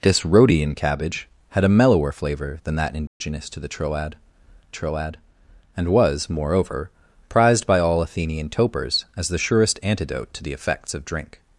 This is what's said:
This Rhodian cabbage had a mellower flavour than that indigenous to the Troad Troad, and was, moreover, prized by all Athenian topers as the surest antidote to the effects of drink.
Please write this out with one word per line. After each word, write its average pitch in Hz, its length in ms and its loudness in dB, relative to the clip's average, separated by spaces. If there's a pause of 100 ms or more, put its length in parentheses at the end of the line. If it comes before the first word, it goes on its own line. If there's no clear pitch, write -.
This - 240 2
Rhodian 85 480 6
cabbage 73 560 -4 (220)
had 98 120 2
a 95 60 4
mellower 101 420 4
flavour 73 540 -6
than 80 120 -4
that 78 200 -2
indigenous 76 540 -8
to 80 100 -12
the 71 80 -10
Troad 76 480 -6 (540)
Troad, 78 460 -6 (600)
and 85 100 -2
was, 87 420 2
moreover, 78 600 -2 (400)
prized 117 360 4
by 92 140 4
all 85 220 2
Athenian 80 480 -4
topers - 560 -2 (100)
as 85 140 -6
the 87 80 -2
surest 110 440 0
antidote 73 520 -4
to - 100 -14
the 73 80 -8
effects - 420 -6
of 73 120 -10
drink. - 340 -10 (180)